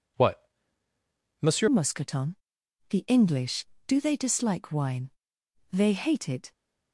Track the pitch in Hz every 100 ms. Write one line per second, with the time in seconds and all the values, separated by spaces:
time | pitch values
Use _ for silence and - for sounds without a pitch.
0 | _ - 117 - _ _ _ _ _ _
1 | _ _ _ _ 151 - 214 240 147 -
2 | 139 139 139 - _ _ _ _ _ 190
3 | - 247 196 135 127 - - - - 269
4 | 302 285 254 - 233 180 - 151 139 127
5 | 131 _ _ _ _ _ _ 185 208 190
6 | 311 302 - 127 - _ _ _ _